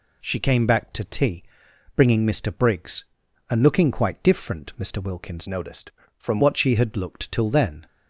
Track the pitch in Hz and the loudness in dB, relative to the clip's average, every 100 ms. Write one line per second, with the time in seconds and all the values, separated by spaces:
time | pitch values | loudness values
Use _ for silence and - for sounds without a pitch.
0 | _ _ - 120 - 123 113 113 - - | _ _ -6 -2 2 2 2 0 0 -10
1 | 104 - 131 87 - _ _ _ - - | -6 0 0 -2 -14 _ _ _ -6 2
2 | 127 110 110 101 107 - 123 92 - - | 4 4 2 0 -4 0 0 0 -8 -12
3 | - _ _ _ _ 113 139 - 160 - | -14 _ _ _ _ 4 4 4 0 0
4 | 101 - 185 - - 82 69 - 90 104 | -2 0 0 0 -4 -10 -10 -8 -6 -4
5 | 95 90 - 85 98 95 85 - - _ | -6 -8 -10 -10 -6 -6 -8 -14 -18 _
6 | _ _ - 107 143 - 135 113 120 101 | _ _ -4 2 2 2 2 2 0 -2
7 | 92 - - - 110 143 104 73 - _ | -6 -8 -6 -2 2 2 0 -4 -18 _